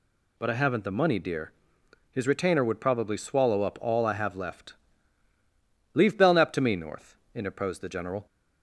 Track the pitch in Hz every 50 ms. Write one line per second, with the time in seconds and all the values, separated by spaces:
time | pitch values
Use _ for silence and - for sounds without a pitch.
0 | _ _ _ _ _ _ _ _ 117 117 117 120 143 139 123 113 95 101 95 113
1 | 160 170 120 95 85 90 85 78 80 - _ _ _ _ _ _ _ _ - _
2 | _ _ _ 131 113 131 139 - 175 180 175 147 127 113 107 - - 135 127 117
3 | 110 98 104 98 - - - 135 131 120 104 101 101 92 - - - 117 113 117
4 | 117 110 104 101 107 101 92 95 92 85 - - - - - _ _ _ _ _
5 | _ _ _ _ _ _ _ _ _ _ _ _ _ _ _ _ _ _ _ 131
6 | 180 180 - - 190 180 175 170 156 - - 151 135 120 104 87 80 76 - -
7 | - - - _ _ _ _ 120 104 95 - - 98 95 87 - - 90 90 90
8 | 85 90 92 104 104 _ _ _ _ _ _ _